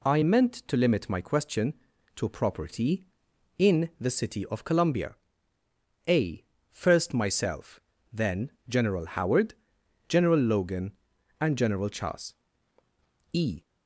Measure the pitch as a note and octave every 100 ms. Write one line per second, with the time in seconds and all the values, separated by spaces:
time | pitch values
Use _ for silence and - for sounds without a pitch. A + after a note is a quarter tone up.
0 | C3+ D3+ D#3 A#3 B3 - - B2 B2 G#2
1 | - F#2 - D3 - - A#2 - _ _
2 | _ - A2 - G#2+ - E2+ - A#2+ F#3
3 | - _ _ _ _ - G3+ D#3+ E3 _
4 | B2 - A2 G#2 F#2+ G#2+ - E3 E3+ A#2+
5 | D2 - _ _ _ _ _ _ _ _
6 | - F3 F#2 D#2 _ _ _ - F3+ E3+
7 | - B2 G#2 - G2+ D2+ - - _ _
8 | _ A2 G#2+ F#2 B2+ _ - B2 A2+ F#2
9 | E2 - F#2 C#3+ A3 - _ _ _ _
10 | _ F3 E3+ D#3+ A#2+ G#2 F2+ F#2 F#2+ _
11 | _ _ _ _ D#3 C3 A#2 G2 G#2 -
12 | F#2 - - _ _ _ _ _ _ _
13 | _ _ _ F3 D3+ D#2+ _ _